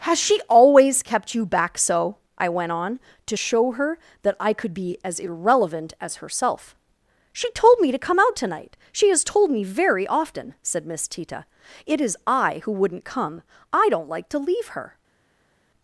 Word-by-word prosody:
"Has 335 Hz, 0 st, +2 dB
she 420 Hz, +6 st, +3 dB
always 265 Hz, +3 st, +8 dB
kept 220 Hz, +1 st, -4 dB
you 225 Hz, -1 st, -1 dB
back 175 Hz, -2 st, -1 dB
so?" 175 Hz, +4 st, +1 dB, 0.2 s
I 180 Hz, -, -1 dB
went 170 Hz, -1 st, -4 dB
on, 180 Hz, +9 st, -5 dB, 0.3 s
to 215 Hz, -, -4 dB
show 235 Hz, +4 st, 0 dB
her 290 Hz, +6 st, -3 dB, 0.2 s
that 200 Hz, -1 st, 0 dB
I 210 Hz, +1 st, 0 dB
could 215 Hz, -3 st, -8 dB
be 180 Hz, 0 st, -7 dB
as 180 Hz, -3 st, -6 dB
irrelevant 170 Hz, -3 st, 0 dB
as -, -, -10 dB
herself. -, -, -4 dB, 0.6 s
"She 485 Hz, -1 st, -4 dB
told 465 Hz, 0 st, +6 dB
me 315 Hz, -7 st, +3 dB
to 265 Hz, -, -3 dB
come 360 Hz, +7 st, -1 dB
out 430 Hz, +3 st, +4 dB
tonight; -, -, -7 dB, 0.2 s
she 420 Hz, -, +4 dB
has 355 Hz, -6 st, +4 dB
told 410 Hz, -4 st, +2 dB
me 215 Hz, -6 st, -2 dB
very 195 Hz, -, 0 dB
often," 300 Hz, -3 st, -4 dB
said 175 Hz, -2 st, -4 dB
Miss 165 Hz, -2 st, -5 dB
Tita. 170 Hz, -3 st, -12 dB, 0.4 s
"It 310 Hz, 0 st, -1 dB
is 240 Hz, -, -2 dB
I 255 Hz, +2 st, +1 dB
who 220 Hz, -, -6 dB
wouldn't 195 Hz, -3 st, -2 dB
come. 160 Hz, +3 st, -7 dB, 0.3 s
I 420 Hz, +1 st, +5 dB
don't -, -, -3 dB
like -, -, -9 dB
to 295 Hz, -, -3 dB
leave 385 Hz, +10 st, -3 dB
her." -, -, -12 dB
235 Hz, 185 wpm, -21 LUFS, -, 0.6 s, always